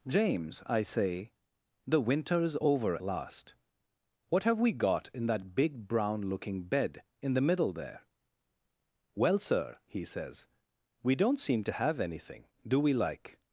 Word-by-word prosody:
"James," 130 Hz, -, +1 dB
I 115 Hz, -3 st, +1 dB
say, 95 Hz, 0 st, -1 dB, 0.5 s
"the 155 Hz, -1 st, +4 dB
winter 150 Hz, +8 st, +1 dB
is 165 Hz, -3 st, 0 dB
over 140 Hz, -7 st, +2 dB
last. -, -, -6 dB, 0.7 s
What 180 Hz, +3 st, +3 dB
have 230 Hz, 0 st, +3 dB
we 235 Hz, 0 st, +5 dB
got -, -, 0 dB
in 115 Hz, -2 st, -3 dB
that 95 Hz, -5 st, -2 dB
big 135 Hz, -7 st, 0 dB
brown 105 Hz, -1 st, 0 dB
looking 95 Hz, 0 st, -4 dB
bed 90 Hz, -, -1 dB, 0.2 s
in 135 Hz, -1 st, -1 dB
the 130 Hz, -, +3 dB
middle 170 Hz, -, +3 dB
there?" 85 Hz, -, -10 dB, 1.1 s
"Well, -, -, +4 dB
Sir," -, -, -1 dB
he -, -, -7 dB
says, -, -, -7 dB, 0.6 s
"we 130 Hz, +2 st, +4 dB
don't 240 Hz, -, +3 dB
seem 120 Hz, -6 st, +1 dB
to -, -, -2 dB
have 155 Hz, 0 st, 0 dB
anything 85 Hz, -3 st, -6 dB, 0.2 s
do 130 Hz, +4 st, +4 dB
we, 145 Hz, -1 st, +4 dB
like?" 120 Hz, -5 st, -3 dB
130 Hz, 155 wpm, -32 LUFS, 105-155 Hz, 1.1 s, we